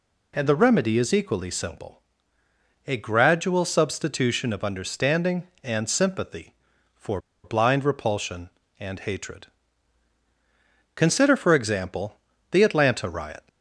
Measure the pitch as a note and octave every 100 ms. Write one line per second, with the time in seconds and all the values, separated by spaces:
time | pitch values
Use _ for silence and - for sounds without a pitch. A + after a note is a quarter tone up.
0 | _ _ _ C#3+ C#3+ D3 B3 G#3 A2+ A2+
1 | B2 G3+ G3+ G2+ F2+ - F2+ D2+ - _
2 | _ _ _ _ _ _ _ _ - B2+
3 | A2 A2 C#3 E3 F#3 F3+ E3+ - D#3 -
4 | - - B2 A2 A2+ G2+ G#2 F#2+ F#2 -
5 | C3+ E3 F3 F3+ F3 _ B2 A2 A2 -
6 | F#3+ F#3+ G2 E2+ - _ _ _ _ _
7 | - F#2+ _ _ - A2 A#2 C#3 C#3+ C#3
8 | A2+ G#2 - F2 F2 _ _ _ G2 F#2+
9 | - F#2+ - - - _ _ _ _ _
10 | _ _ _ _ _ _ _ _ _ -
11 | D#3+ - C#4 C#4+ F3 D#3 A2 G2+ F#2 F2+
12 | G2+ _ _ _ _ F3+ G#3 D#3 C#3 A#2
13 | F#2 E2 D2+ - _ _